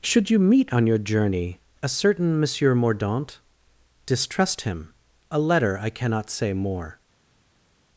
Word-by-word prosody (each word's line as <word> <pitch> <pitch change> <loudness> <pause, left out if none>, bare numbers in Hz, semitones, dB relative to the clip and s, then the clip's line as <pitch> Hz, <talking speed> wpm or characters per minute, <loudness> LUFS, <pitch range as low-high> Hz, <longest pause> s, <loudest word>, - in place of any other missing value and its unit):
"Should 230 -4 +3
you 225 -1 +5
meet 235 - +4
on 120 -2 +3
your 115 -1 +3
journey 100 -4 -2 0.2
a 140 - -1
certain 170 +3 +2
Monsieur 145 -2 +2
Mordaunt, 115 +2 -1 0.7
distrust 140 +9 0
him, 85 -9 -7 0.4
a 150 - -1
letter 150 - +2
I 110 +3 -5
cannot 110 -2 -4
say 110 -4 -2
more." 95 -4 -6
120 Hz, 135 wpm, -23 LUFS, 105-155 Hz, 0.7 s, you